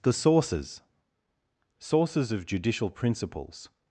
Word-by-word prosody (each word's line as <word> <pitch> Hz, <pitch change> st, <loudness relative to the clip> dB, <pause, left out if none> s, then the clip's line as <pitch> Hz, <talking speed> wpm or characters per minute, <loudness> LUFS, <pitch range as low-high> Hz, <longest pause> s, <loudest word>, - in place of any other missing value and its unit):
The 125 Hz, -, +4 dB
Sources 140 Hz, -, +2 dB, 1.0 s
Sources 155 Hz, -5 st, +1 dB
of 100 Hz, -6 st, -4 dB
Judicial 105 Hz, +3 st, -1 dB
Principles. 115 Hz, +4 st, -5 dB
115 Hz, 90 wpm, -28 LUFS, 100-155 Hz, 1.0 s, The